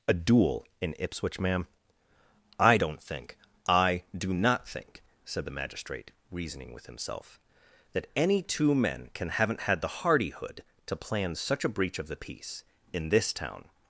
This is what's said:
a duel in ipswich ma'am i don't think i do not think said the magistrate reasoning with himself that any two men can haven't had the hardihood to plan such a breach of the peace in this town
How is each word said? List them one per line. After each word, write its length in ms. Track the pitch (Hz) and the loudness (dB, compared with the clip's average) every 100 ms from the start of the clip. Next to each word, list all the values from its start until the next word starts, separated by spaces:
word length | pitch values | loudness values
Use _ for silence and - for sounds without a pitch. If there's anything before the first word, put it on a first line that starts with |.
| - | 2
a 60 | |
duel 520 | 92 85 120 82 60 - _ | 2 6 6 6 2 -8 _
in 140 | 87 - | -6 -2
ipswich 400 | 87 - 92 - | -6 -2 -4 0
ma'am 280 | 92 92 90 _ _ _ _ _ _ _ _ - | 0 0 -2 _ _ _ _ _ _ _ _ 4
i 180 | 113 | 6
don't 280 | 113 82 76 | 6 2 -2
think 340 | - 71 - - _ _ - | -8 -10 -10 -20 _ _ 4
i 360 | 90 92 87 _ 92 | 4 6 0 _ -6
do 160 | 95 | -2
not 360 | 92 110 123 - | 2 2 0 -4
think 360 | - - - _ _ | -12 -14 -20 _ _
said 220 | - - 69 | -8 -6 -6
the 40 | |
magistrate 640 | 69 65 - - 69 - _ _ | -6 -8 -8 -10 -10 -12 _ _
reasoning 420 | 90 80 69 62 | -8 -6 -8 -14
with 140 | 57 - | -16 -16
himself 540 | 60 - 50 - - _ _ _ _ _ | -12 -8 -8 -12 -20 _ _ _ _ _
that 140 | 113 - - | -6 -2 0
any 260 | 170 202 | 2 2
two 340 | - - 147 143 | 0 2 4 4
men 340 | 101 64 62 | 2 -2 -12
can 160 | - 85 | -8 -4
haven't 320 | - 110 113 | 0 0 0
had 200 | - 92 | -2 0
the 60 | - | -2
hardihood 760 | - 175 151 87 - - - - _ - | -4 2 2 2 -6 -10 -12 -20 _ -8
to 100 | 90 | -8
plan 380 | - 107 92 | -4 -2 -2
such 300 | 78 - 139 | -4 -4 -2
a 60 | - | -2
breach 280 | 104 92 - | 0 -2 -2
of 100 | 78 | -8
the 80 | 73 | -10
peace 480 | - 62 - - _ _ _ | -10 -12 -12 -14 _ _ _
in 160 | 87 80 | -4 4
this 240 | 107 - | 4 2
town 320 | - 71 50 - _ | -6 -8 -10 -18 _